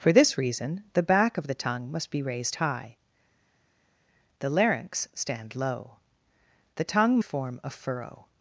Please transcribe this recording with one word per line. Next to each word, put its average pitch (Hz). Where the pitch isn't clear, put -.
For 170
this -
reason 135
the 175
back 196
of 151
the 139
tongue 123
must 160
be 147
raised 123
high, 120
the 143
larynx 160
stand 113
low. 127
The 160
tongue 226
form 131
a 135
furrow. -